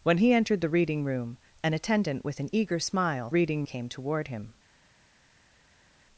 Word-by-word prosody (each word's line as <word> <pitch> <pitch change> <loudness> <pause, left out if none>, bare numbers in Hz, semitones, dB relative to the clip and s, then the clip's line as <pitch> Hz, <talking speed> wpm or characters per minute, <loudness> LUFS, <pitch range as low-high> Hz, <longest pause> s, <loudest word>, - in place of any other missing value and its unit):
When 170 +2 +5
he 235 +6 +7
entered 215 -4 +3
the 165 - +1
reading 160 -3 +2
room 125 -3 -4 0.3
an 160 0 +2
attendant 160 - 0
with 145 -2 -5
an 140 - -5
eager 200 -5 0
smile 160 - -1
reading 160 -4 +2
came 125 -4 -7
toward 145 +4 -4
him. 115 -4 -11
155 Hz, 155 wpm, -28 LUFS, 135-175 Hz, 0.3 s, he